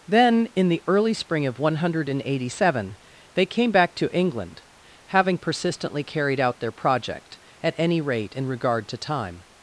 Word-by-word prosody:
Then, 230 +1 +6
in 185 -1 +4
the 165 -1 +1
early 205 +5 +4
spring 165 -7 -2
of 130 -2 -4
one 155 +2 +2
hundred 160 -2 -1
eighty 135 -2 -3
seven, 105 -5 +1 0.4
they 185 - +4
came 235 +5 +1
back 180 -4 +5
to - - -2
England, 115 - -2 0.4
having 190 -1 +3
persistently 165 -3 -3
carried 140 -1 -1
out 125 -2 +1
their 115 -1 -4
project, - - -2 0.2
at 165 +1 -1
any 165 +1 +2
rate 120 -9 -3
in 135 0 -5
regard 120 -4 -1
to 125 - -8
time. 110 - -6
150 Hz, 175 wpm, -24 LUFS, 125-180 Hz, 0.4 s, Then